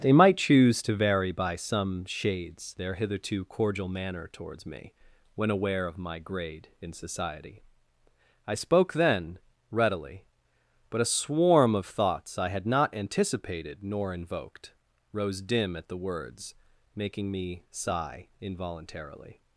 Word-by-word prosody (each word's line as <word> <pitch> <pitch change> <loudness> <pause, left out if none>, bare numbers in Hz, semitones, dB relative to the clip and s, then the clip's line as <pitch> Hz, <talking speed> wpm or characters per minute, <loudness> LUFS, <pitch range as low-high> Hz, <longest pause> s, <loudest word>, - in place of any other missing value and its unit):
They 135 - +6
might 185 +5 +10
choose 130 -9 +7
to 110 - -1
vary 100 -3 +3
by 90 0 -2
some 95 0 -3
shades 90 -3 -4
their 95 0 -5
hitherto 100 -1 -4
cordial 100 -2 -2
manner 95 -2 -7
towards - - -13
me, - - -14 0.4
when 110 +1 0
aware 95 -2 0
of 85 - -11
my 85 -3 -8
grade 80 -2 -9
in 85 -1 -12
society. - - -8 0.8
I - - -2
spoke 175 +1 +4
then 95 - +2 0.3
readily: 95 -4 0 0.7
but 115 +1 +1
a - - +3
swarm 155 -6 +6
of 100 -2 0
thoughts - - -2
I 90 - -1
had 100 -1 -5
not 135 +5 +3
anticipated 100 - -3
nor 100 -1 -4
invoked, 85 -1 -10 0.4
rose 100 -2 -3
dim 100 -4 0
at 80 - -12
the 90 - -8
words, 85 -9 -8 0.4
making 100 -1 -5
me 90 -2 -7
sigh - - -5
involuntarily. 90 -4 -11
95 Hz, 140 wpm, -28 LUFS, 90-110 Hz, 0.8 s, might